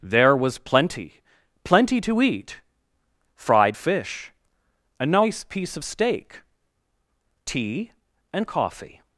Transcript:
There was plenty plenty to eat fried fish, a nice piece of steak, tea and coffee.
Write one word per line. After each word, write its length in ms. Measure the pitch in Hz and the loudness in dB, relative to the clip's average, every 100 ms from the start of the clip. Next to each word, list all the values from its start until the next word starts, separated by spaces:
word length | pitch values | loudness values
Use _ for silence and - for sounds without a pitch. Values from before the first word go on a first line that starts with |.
There 340 | 95 113 131 | 0 4 4
was 220 | 139 131 - | 4 0 -4
plenty 640 | - 131 170 - 78 _ _ _ _ _ | 2 2 2 -6 -14 _ _ _ _ _
plenty 380 | - 180 254 254 | 2 4 4 0
to 220 | 208 226 | 0 0
eat 380 | 262 101 - - _ _ _ _ _ _ _ | 0 -2 -10 -20 _ _ _ _ _ _ _
fried 420 | _ - 110 104 | _ 2 4 4
fish, 580 | 107 160 190 98 - - _ _ _ _ _ _ _ | 2 -2 -2 -4 -14 -16 _ _ _ _ _ _ _
a 60 | 135 | 0
nice 360 | 190 226 - | 2 2 -2
piece 340 | - 196 180 - | -10 -8 -8 -10
of 80 | |
steak, 600 | - - 233 160 _ - _ _ _ _ _ _ _ _ _ _ - | -12 -4 -2 -4 _ -20 _ _ _ _ _ _ _ _ _ _ -8
tea 460 | 139 107 131 233 _ _ _ _ | -6 -6 -8 -10 _ _ _ _
and 160 | 190 | -8
coffee. 600 | 220 165 95 - 76 - _ | -6 -4 -4 -6 -20 -20 _